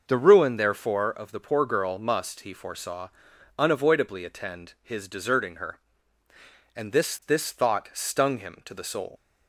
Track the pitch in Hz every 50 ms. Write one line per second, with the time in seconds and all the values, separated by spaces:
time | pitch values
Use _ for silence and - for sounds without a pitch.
0 | _ - 131 123 131 180 208 196 156 131 120 110 107 104 101 - - 117 104 101
1 | 104 110 - - 107 - - 101 - - 147 143 143 117 120 101 95 92 92 98
2 | 110 117 117 95 90 - - - - 104 90 - - 95 85 - - 95 87 90
3 | 90 - _ _ - - - - - _ _ - 143 165 156 131 139 156 160 147
4 | 123 - 101 92 87 85 - - - 98 87 87 87 85 - _ _ - 120 104
5 | 98 92 104 98 90 113 127 127 104 90 82 80 90 82 - _ _ _ _ _
6 | _ _ _ _ _ _ _ - - - _ _ _ _ _ 117 110 104 98 147
7 | 165 - - - _ - 147 156 - - - - 131 117 107 92 - - - -
8 | - - - - 135 139 135 113 101 87 - - _ - 101 95 92 - - 110
9 | 92 - - _ _ _ _ _ _